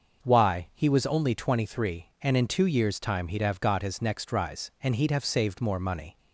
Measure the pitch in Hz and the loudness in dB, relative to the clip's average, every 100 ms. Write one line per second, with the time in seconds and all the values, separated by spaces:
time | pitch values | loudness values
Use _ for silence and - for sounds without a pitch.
0 | _ _ 127 120 104 87 85 _ 147 139 | _ _ 4 6 6 2 -8 _ 2 2
1 | 123 156 143 113 - 120 110 - 107 85 | 2 0 0 -2 0 -2 -2 -4 -4 -4
2 | - _ 139 131 120 - 190 135 107 - | -14 _ 0 2 2 2 2 2 0 -2
3 | - 95 85 101 104 98 113 98 98 - | -2 -2 -2 -2 -2 0 0 0 -2 -4
4 | 113 104 - 113 82 76 - _ 135 117 | -4 -4 -4 -2 -2 -8 -14 _ -2 0
5 | 147 143 - 131 107 - 117 95 92 85 | 0 0 -2 0 -2 -2 -2 -2 -2 -4
6 | 78 _ _ | -8 _ _